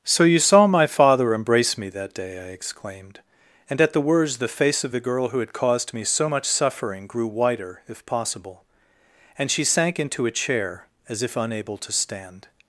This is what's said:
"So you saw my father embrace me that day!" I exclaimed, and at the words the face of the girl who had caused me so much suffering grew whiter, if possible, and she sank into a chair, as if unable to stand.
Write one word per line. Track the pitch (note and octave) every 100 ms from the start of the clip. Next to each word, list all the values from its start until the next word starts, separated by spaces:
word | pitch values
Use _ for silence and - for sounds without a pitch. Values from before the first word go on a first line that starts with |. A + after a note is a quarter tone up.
"So | - -
you | E3+ E3+
saw | - G3+
my | G#3 F3+ D#3
father | - C#3 C3 A#2+
embrace | A2 A2 A#2 A#2 -
me | G2
that | G2 G2
day!" | - F#2 F#2
I | F#2
exclaimed, | F#2 - - G#2 F#2+ F#2+ - _ _ _ _ _
and | C#3
at | D#3
the | D#3+
words | C#3+ E3 D#3 A#2+
the | A#2+
face | - C#3+ C#3+
of | C3+
the | B2
girl | B2 B2+ B2+
who | B2+
had | A2
caused | - B2+ B2 -
me | A#2
so | G#2 - D#3
much | C#3 -
suffering | - C#3 - A2+ F#2+ G2
grew | A#2 A2+
whiter, | G#2+ B2 A#2 F#2 F#2 -
if | A2
possible, | - A#2+ A2 G#2 F#2+ F#2 _ _ _ _ _ _ _ -
and | C#3
she | -
sank | D3 - E3 F3
into | C#3+ -
a | A#2+
chair, | - - B2 F#2+ F2+ - _ -
as | A2
if | A#2+ B2
unable | A2+ A2 G#2 G2+
to | -
stand. | - - G2+ F#2 F#2 - _